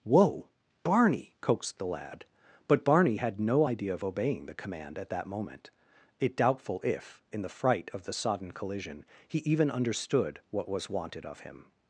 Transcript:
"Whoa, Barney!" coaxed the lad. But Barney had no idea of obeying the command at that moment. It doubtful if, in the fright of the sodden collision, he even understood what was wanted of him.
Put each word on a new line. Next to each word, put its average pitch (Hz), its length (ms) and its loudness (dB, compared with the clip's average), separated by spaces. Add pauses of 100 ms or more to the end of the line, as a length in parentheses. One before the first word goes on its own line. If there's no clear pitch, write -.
"Whoa, 156 440 4 (360)
Barney!" 196 580 4
coaxed - 360 0
the 98 80 -6
lad. 73 400 -6 (420)
But 139 160 4
Barney 147 340 6
had 110 260 -4
no 127 240 4
idea 104 320 0
of 87 100 -6
obeying 98 420 -2
the 78 80 -14
command 78 440 -10
at 98 120 -10
that 90 160 -4
moment. 98 440 -8 (500)
It 131 160 0
doubtful 123 480 0
if, - 380 -4 (100)
in 104 100 -4
the 92 60 -6
fright 120 460 0
of 98 100 -10
the 95 80 -8
sodden 98 400 -4
collision, 92 540 -8 (220)
he 160 120 -4
even 151 300 2
understood 120 720 -2 (100)
what 101 180 -4
was 95 220 -4
wanted 82 340 -6
of 76 160 -12
him. 71 260 -16 (240)